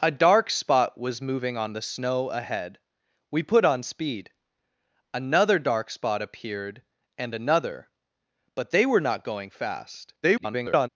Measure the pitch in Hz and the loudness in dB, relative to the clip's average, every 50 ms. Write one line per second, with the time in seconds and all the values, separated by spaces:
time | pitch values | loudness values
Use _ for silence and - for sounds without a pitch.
0 | - 165 147 123 165 170 196 226 220 - - - - - 139 127 123 - _ - | 0 0 2 4 6 6 6 6 4 0 -6 -6 0 4 4 4 4 2 _ -6
1 | 117 127 120 - 135 131 131 131 123 123 123 117 110 107 107 110 - - - - | -6 -6 -6 -4 -4 -4 -4 -2 -2 -4 -4 -4 -6 -4 -6 -8 -8 -8 -8 -6
2 | 127 127 127 127 131 - 90 120 - - 120 101 90 90 98 _ _ _ _ _ | -4 -2 -2 -2 -2 -2 -4 -6 -4 -4 -6 -6 -6 -8 -12 _ _ _ _ _
3 | _ _ _ _ _ _ 143 156 160 - 214 233 190 160 135 123 120 - - - | _ _ _ _ _ _ -4 -4 -2 4 4 6 6 6 2 2 -4 -10 -10 -8
4 | 156 151 123 101 92 - _ _ _ _ _ _ _ _ _ _ _ _ _ _ | -6 -6 -6 -8 -10 -14 _ _ _ _ _ _ _ _ _ _ _ _ _ _
5 | _ _ - 127 131 131 147 175 208 208 208 165 123 135 117 110 110 - - - | _ _ -8 -8 -2 2 4 4 4 4 2 2 2 0 0 0 -2 -6 -10 -6
6 | - 113 107 104 104 - - - - 110 104 101 101 101 104 - _ _ _ _ | -2 -2 -2 -2 -4 -8 -10 -12 -8 -8 -6 -6 -6 -8 -10 -14 _ _ _ _
7 | _ _ _ - 127 120 113 110 117 135 156 170 135 104 76 65 - _ _ _ | _ _ _ -10 -10 -8 -8 -6 0 2 2 2 0 -2 -8 -10 -14 _ _ _
8 | _ _ _ _ _ _ _ _ _ _ _ - 120 _ - 185 247 269 254 196 | _ _ _ _ _ _ _ _ _ _ _ -8 -4 _ 2 2 4 4 2 2
9 | 151 127 110 98 _ 123 107 101 98 98 _ - 127 110 92 60 - - - - | 2 2 -2 -2 _ -6 -6 -6 -6 -10 _ -8 -6 -6 -6 -8 -10 -16 -18 -20
10 | - - _ _ - 165 214 240 - 107 113 123 120 120 - 151 131 117 _ | -20 -20 _ _ 2 2 2 2 0 -4 -4 -4 -2 2 2 2 2 2 _